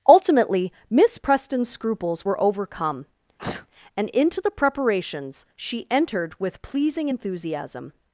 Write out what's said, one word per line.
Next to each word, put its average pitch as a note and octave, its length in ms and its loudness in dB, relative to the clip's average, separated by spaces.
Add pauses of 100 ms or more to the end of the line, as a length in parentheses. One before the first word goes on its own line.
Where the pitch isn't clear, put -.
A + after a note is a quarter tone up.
Ultimately A#3+ 640 6 (160)
Miss E4 280 4
Preston's C4 520 -2
scruples F3+ 580 -4
were G3 180 -2
overcome. E3 640 -4 (880)
And G#3+ 140 -4
into D#4+ 320 0
the G4+ 100 -2
preparations G3 960 -2 (100)
she - 360 -8
entered A3 480 -2
with F#3 240 -6
pleasing D4 460 -4
enthusiasm. D#3 840 -6 (220)